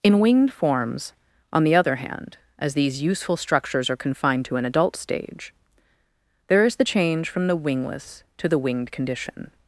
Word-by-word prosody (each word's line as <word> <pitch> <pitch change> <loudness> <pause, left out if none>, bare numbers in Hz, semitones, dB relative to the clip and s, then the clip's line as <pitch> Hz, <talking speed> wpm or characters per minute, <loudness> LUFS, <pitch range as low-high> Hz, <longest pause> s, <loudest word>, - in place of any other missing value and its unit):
In 205 0 +7
winged 255 +5 +5
forms, 130 - -2 0.4
on 160 - +4
the 155 +2 +5
other 165 -7 +4
hand, 130 0 -11 0.2
as 145 - -3
these 140 -1 -1
useful 180 0 -1
structures 130 -5 0
are 130 - -1
confined 135 0 -1
to 125 - -5
an 125 0 -1
adult 160 +8 +1
stage, - - -8 0.9
there 200 +3 +6
is 235 - +1
the 265 - +3
change 165 -8 0
from 180 0 -2
the 180 - +2
wingless 140 -5 -5
to - - -1
the 165 -2 +2
winged 125 -3 -3
condition. 130 -2 -7
150 Hz, 175 wpm, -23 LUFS, 130-180 Hz, 0.9 s, In